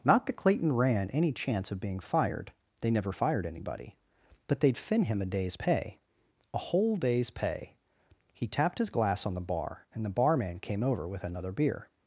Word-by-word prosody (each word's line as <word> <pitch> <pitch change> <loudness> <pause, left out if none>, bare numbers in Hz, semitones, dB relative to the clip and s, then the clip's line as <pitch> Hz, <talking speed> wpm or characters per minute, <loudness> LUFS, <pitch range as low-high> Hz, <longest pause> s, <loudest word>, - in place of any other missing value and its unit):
Not 235 - +7
that 265 - -2
Clayton 190 -6 +3
ran 120 -6 +3
any 160 +3 +3
chance 110 -8 -2
of 100 - -4
being 95 -1 -5
fired; 90 - 0 0.3
they 115 - +1
never 105 -3 +1
fired 95 - 0
anybody. - - -8 0.5
But - - 0
they'd 135 -4 +5
fin 220 0 +2
him 110 - -1
a - - -1
day's 95 -2 -2
pay. - - 0 0.5
A - - 0
whole 215 +5 +2
day's 125 - +2
pay. - - -5 0.6
He 120 - -4
tapped 150 +10 +1
his 230 -3 +1
glass 100 -4 +1
on 100 - -2
the 90 - -4
bar, 90 -3 -5
and 110 -1 -4
the - - -2
barman 115 - +2
came 105 +2 -3
over 125 -10 0
with 95 0 -8
another 90 +1 -5
beer. 145 +8 -1
110 Hz, 195 wpm, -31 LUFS, 95-145 Hz, 0.6 s, Not